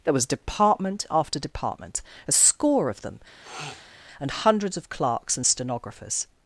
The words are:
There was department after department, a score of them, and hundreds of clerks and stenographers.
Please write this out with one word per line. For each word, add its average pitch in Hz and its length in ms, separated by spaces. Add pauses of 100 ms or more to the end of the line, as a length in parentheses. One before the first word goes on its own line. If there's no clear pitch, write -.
There 151 120
was 127 100
department 196 840
after 156 260
department, - 640 (260)
a - 40
score 269 580
of 101 120
them, - 180 (1000)
and 139 120
hundreds 208 500
of - 120
clerks - 460
and 170 80
stenographers. 117 840 (180)